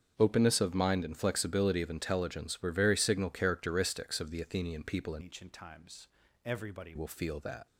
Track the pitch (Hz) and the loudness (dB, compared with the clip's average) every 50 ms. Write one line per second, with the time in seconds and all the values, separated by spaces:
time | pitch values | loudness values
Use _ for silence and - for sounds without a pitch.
0 | _ _ _ - 110 107 - 117 117 117 - - 107 90 85 95 92 95 95 92 | _ _ _ 4 4 6 6 6 6 6 6 4 2 2 4 2 4 4 4 2
1 | 87 80 78 - - 98 90 - - 85 82 98 101 98 90 87 85 80 80 78 | 0 -4 -4 0 0 0 2 2 -2 0 2 4 4 4 4 2 0 -2 -4 -6
2 | - - 95 92 90 85 - 80 - - - - - 90 80 98 101 107 101 - | -2 -2 0 0 0 -2 -4 -8 -6 -6 -6 -4 -4 -2 2 4 4 4 4 4
3 | - - 104 92 98 90 - - 98 92 87 - - 87 82 92 92 - - - | 4 2 2 2 0 -2 -2 0 2 2 2 0 -4 -2 0 0 0 0 -2 -6
4 | - - - - 87 78 80 82 82 - - 95 87 85 80 78 78 - - 90 | -6 -6 -6 -6 -6 -6 -6 -8 -6 -4 -4 -2 -2 -2 -4 -6 -6 -4 -4 -4
5 | - 87 78 76 87 87 - - 90 90 - - 92 82 78 78 80 92 - - | -4 -4 -8 -8 -10 -12 -14 -16 -16 -16 -16 -14 -14 -14 -14 -16 -18 -18 -18 -20
6 | - _ _ _ _ _ _ _ _ 117 123 110 107 107 92 95 92 85 82 78 | -20 _ _ _ _ _ _ _ _ -6 -6 -4 -6 -10 -10 -10 -14 -12 -8 -8
7 | 80 76 - - 90 80 73 71 - - - - - _ _ | -8 -8 -6 -4 -4 -4 -4 -6 -8 -10 -10 -10 -14 _ _